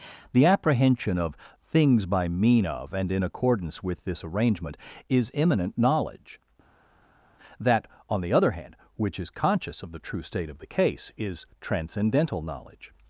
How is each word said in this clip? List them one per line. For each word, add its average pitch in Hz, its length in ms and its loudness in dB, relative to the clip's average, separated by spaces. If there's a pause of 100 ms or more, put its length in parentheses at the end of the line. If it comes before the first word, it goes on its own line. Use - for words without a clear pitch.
(320)
The 127 120 6
apprehension 131 720 4
of 82 180 -2 (260)
things 135 440 4
by 90 220 0
mean 104 380 4
of 69 280 -6
and 95 180 -2
in 95 120 0
accordance 92 580 -2
with 90 220 -4
this 90 200 -6
arrangement 90 540 -2 (320)
is 127 240 0
immanent 143 440 0
knowledge; 120 640 -2 (1200)
that, 113 260 2 (240)
on 98 120 0
the 87 120 -2
other 160 180 4
hand, 80 240 -12 (200)
which 101 240 -2
is 85 100 -8
conscious 175 520 -4
of 85 100 -14
the 80 80 -12
true - 220 -8
state 82 280 -6
of 76 100 -14
the - 60 -16
case, 139 520 -2
is 101 280 -8 (140)
transcendental 104 840 -2
knowledge. - 500 -12 (180)